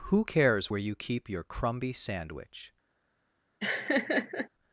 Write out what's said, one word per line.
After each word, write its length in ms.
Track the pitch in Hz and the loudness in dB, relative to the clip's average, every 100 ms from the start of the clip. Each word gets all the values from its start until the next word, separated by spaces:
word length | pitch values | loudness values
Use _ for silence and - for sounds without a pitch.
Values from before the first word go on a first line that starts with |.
"Who 200 | - 202 | 4 2
cares 480 | 220 160 135 104 - | 4 6 6 4 0
where 100 | 101 | -2
you 140 | 104 | -2
keep 340 | 104 - 120 - | -4 -2 -4 -2
your 160 | 92 | -6
crumby 480 | - - 117 123 127 | -6 -2 -2 -2 -4
sandwich?" 800 | 127 - 95 80 76 - - - _ _ _ _ _ _ _ _ _ 208 - - 269 - 269 - - - _ _ | -4 -4 -4 -6 -10 -12 -18 -20 _ _ _ _ _ _ _ _ _ -4 -4 0 0 2 -2 -2 -8 -8 _ _